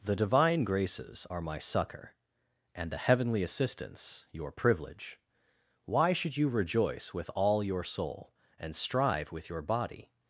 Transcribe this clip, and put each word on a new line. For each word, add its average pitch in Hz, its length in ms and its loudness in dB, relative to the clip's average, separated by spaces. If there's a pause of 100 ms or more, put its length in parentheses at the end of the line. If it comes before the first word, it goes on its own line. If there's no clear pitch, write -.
The 101 120 2
divine 135 480 4
Graces - 640 -2
are 87 140 -4
my 78 180 -4
succor - 560 -2 (580)
and 82 200 -4
the 80 40 -6
heavenly 120 460 4
Assistance - 880 -4
your 78 200 -6
privilege; 78 680 0 (680)
why 151 260 2
should 165 240 -2
you 143 140 2
rejoice 101 640 0
with 87 200 -4
all 104 300 4
your 92 180 -2
soul - 520 -6 (260)
and 80 160 -6
strive 113 560 0
with 80 160 -10
your 82 140 -6
body? 110 480 -4 (200)